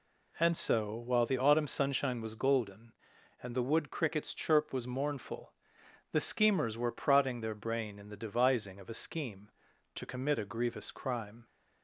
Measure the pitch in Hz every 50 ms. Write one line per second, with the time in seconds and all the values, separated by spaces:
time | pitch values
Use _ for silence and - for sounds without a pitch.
0 | _ _ _ _ _ _ _ - 165 170 170 - - - 131 113 107 104 110 117
1 | 120 120 123 120 120 117 131 120 131 147 147 156 151 143 - - 139 139 135 -
2 | - 131 123 120 110 110 110 110 135 139 139 131 113 98 98 107 117 117 _ _
3 | _ _ _ - _ _ _ _ - 123 120 127 123 131 151 165 147 - - -
4 | 170 151 - 151 - - - - - - 156 151 151 - - 131 117 127 123 131
5 | 143 147 143 135 - - - - - - _ _ _ _ _ - - - - _
6 | _ _ - 156 - - - - 214 214 202 175 131 113 107 117 120 120 - -
7 | - - 139 143 135 135 123 120 110 110 107 107 104 113 113 117 110 104 101 101
8 | 101 104 104 101 113 104 98 120 127 131 135 113 - 101 95 101 95 - 110 -
9 | - - - 165 147 120 98 95 104 104 _ _ _ _ _ _ _ _ _ -
10 | 127 - - 127 131 147 147 117 104 98 104 113 123 117 - 110 - - - -
11 | - 135 123 120 107 104 107 120 113 _ _ _ _ _ _ _